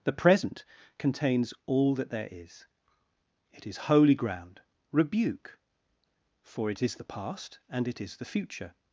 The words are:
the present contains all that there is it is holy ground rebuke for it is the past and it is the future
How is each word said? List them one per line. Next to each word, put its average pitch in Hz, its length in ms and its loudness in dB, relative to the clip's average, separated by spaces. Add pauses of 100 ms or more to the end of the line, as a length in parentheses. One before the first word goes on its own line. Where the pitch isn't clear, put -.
the 139 100 0
present 175 520 4 (320)
contains 127 560 0 (120)
all 139 300 2
that 127 140 -4
there 107 220 -6
is 87 340 -18 (880)
it - 140 -16
is 98 100 -10
holy 151 380 6
ground 92 460 -8 (300)
rebuke 160 680 -2 (880)
for 107 220 -4
it 101 100 -6
is 123 140 -2
the - 100 -16
past - 540 -12 (100)
and 123 180 -4
it 117 140 -8
is 101 160 -10
the 123 80 -12
future - 480 -8 (200)